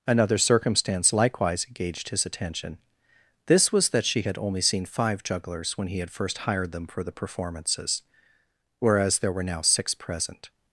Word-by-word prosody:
Another 115 -3 +3
circumstance 105 -4 +4
likewise 110 -6 +1
engaged 90 -10 -8
his - - +1
attention. 80 -1 -8 0.7
This 175 +4 +6
was 200 -4 +4
that 120 -3 0
she 120 - +1
had 100 -2 -5
only 100 -3 -4
seen 95 0 +3
five 100 +2 -3
jugglers 85 -2 -5
when 100 -3 -5
he 95 0 -6
had 90 -1 -7
first 95 0 -5
hired 95 -3 -3
them 85 -1 -9
for - - -8
the - - -10
performances; 85 -4 -3 0.8
whereas 100 -3 +3
there 95 -2 -2
were 95 0 -5
now 85 -3 -6
six - - +4
present. - - -7
95 Hz, 170 wpm, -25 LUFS, 90-110 Hz, 0.8 s, This